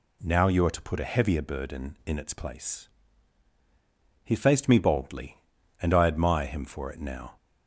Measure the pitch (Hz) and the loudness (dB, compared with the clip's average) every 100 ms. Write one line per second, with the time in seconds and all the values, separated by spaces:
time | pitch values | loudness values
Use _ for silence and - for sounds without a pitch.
0 | _ _ 85 87 95 90 87 - - - | _ _ 0 4 4 4 2 0 -8 -6
1 | 73 120 107 78 69 69 67 69 69 - | -2 0 2 0 -2 -8 -8 -8 -10 -12
2 | - 76 - - 78 64 - - - _ | -6 -6 -6 -10 -12 -10 -12 -12 -16 _
3 | _ _ _ _ _ _ _ _ _ _ | _ _ _ _ _ _ _ _ _ _
4 | _ _ - 110 139 139 - 117 95 71 | _ _ -4 2 2 2 4 4 4 0
5 | 65 65 69 _ _ _ _ _ 87 87 | -4 -12 -12 _ _ _ _ _ 2 4
6 | 85 78 85 80 69 71 67 - 67 - | 4 4 2 2 -2 -8 -10 -10 -10 -8
7 | 71 65 60 - _ _ | -10 -10 -14 -18 _ _